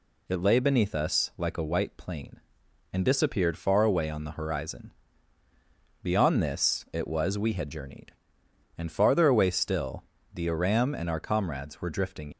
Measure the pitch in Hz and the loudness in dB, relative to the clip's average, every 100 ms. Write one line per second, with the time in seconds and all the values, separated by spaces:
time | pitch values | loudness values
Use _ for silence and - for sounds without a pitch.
0 | _ _ _ 90 95 120 135 135 101 78 | _ _ _ 0 4 4 4 2 2 0
1 | 78 - - - 85 - 78 87 - - | 0 -2 -4 -4 -4 -2 0 0 0 -6
2 | - 82 - - _ _ _ _ _ 95 | -8 -8 -8 -16 _ _ _ _ _ 0
3 | 92 135 151 104 85 80 - 98 110 90 | 2 2 0 2 0 2 2 4 4 2
4 | 78 76 78 76 78 76 78 60 110 _ | 0 -4 -6 -6 -4 -4 -6 -12 -16 _
5 | _ _ _ _ _ _ _ _ _ _ | _ _ _ _ _ _ _ _ _ _
6 | 92 92 143 143 76 69 - - - 82 | 0 4 4 4 0 0 -2 -4 -6 -6
7 | - 80 85 101 113 92 73 78 69 - | -2 0 0 0 -2 -2 -6 -8 -10 -14
8 | - _ _ _ _ _ _ - 85 - | -20 _ _ _ _ _ _ -8 -6 2
9 | 107 147 160 120 95 - - 92 67 78 | 2 4 4 6 4 2 -2 -2 -2 -6
10 | _ _ _ 92 82 80 90 110 127 139 | _ _ _ -4 -2 0 2 2 0 -2
11 | 85 80 - 107 92 69 73 - 85 98 | -2 -4 -2 -2 -2 -6 -10 -8 -6 -2
12 | 95 - 73 | -4 -4 -12